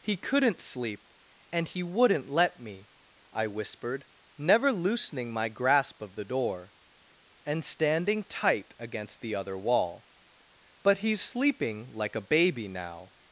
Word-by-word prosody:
"He 210 Hz, -3 st, -1 dB
couldn't 260 Hz, 0 st, +2 dB
sleep, 115 Hz, -5 st, -3 dB, 0.4 s
and 170 Hz, -1 st, -1 dB
he 180 Hz, +2 st, -5 dB
wouldn't 180 Hz, -, +3 dB
let 170 Hz, +5 st, +3 dB
me," 105 Hz, -4 st, -14 dB, 0.4 s
I 110 Hz, 0 st, -1 dB
whispered, 120 Hz, +5 st, -5 dB, 0.3 s
never 215 Hz, -, +5 dB
loosening 175 Hz, -, 0 dB
my 110 Hz, 0 st, -1 dB
grasp 130 Hz, +4 st, +2 dB
of 100 Hz, -3 st, -12 dB
the 105 Hz, -, -7 dB
door, 100 Hz, -6 st, -3 dB, 0.7 s
and 150 Hz, +2 st, -2 dB
standing 170 Hz, +8 st, +1 dB
tight 105 Hz, -, 0 dB
against 110 Hz, -3 st, -7 dB
the 110 Hz, -2 st, -4 dB
other 95 Hz, -1 st, -5 dB
wall. 95 Hz, -4 st, 0 dB, 0.8 s
"But 200 Hz, 0 st, +5 dB
he's 215 Hz, -1 st, +3 dB
sleeping 130 Hz, -, +2 dB
like 105 Hz, -1 st, -4 dB
a 110 Hz, -, -3 dB
baby 150 Hz, -, +3 dB
now." 90 Hz, -1 st, -10 dB
130 Hz, 140 wpm, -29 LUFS, 105-180 Hz, 0.8 s, never